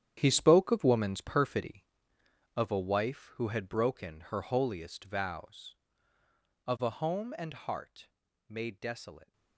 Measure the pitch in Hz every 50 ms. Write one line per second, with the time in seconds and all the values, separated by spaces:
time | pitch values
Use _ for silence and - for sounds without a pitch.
0 | _ _ _ - - 139 - - - 160 165 185 185 - 233 214 - 131 120 113
1 | 107 98 98 - - - - 143 139 - - 107 - - - - _ _ _ _
2 | _ _ _ _ _ _ _ _ _ _ _ - 117 - 107 98 92 92 98 101
3 | 107 123 143 - - - - - 120 104 110 113 95 92 - 110 113 127 131 -
4 | 107 87 80 80 80 - 110 101 90 - 127 127 135 123 104 85 82 82 - -
5 | - 98 101 98 98 92 85 80 85 - - - - - _ _ _ _ _ _
6 | _ _ _ _ _ _ _ _ _ _ _ _ _ - 123 113 123 113 - -
7 | 156 160 175 202 220 240 - - 170 160 131 - - - 107 80 73 _ _ -
8 | - _ _ _ _ _ _ _ _ _ 107 110 117 117 104 _ - 117 117 -
9 | - - 80 78 - _ _ _ _ _ _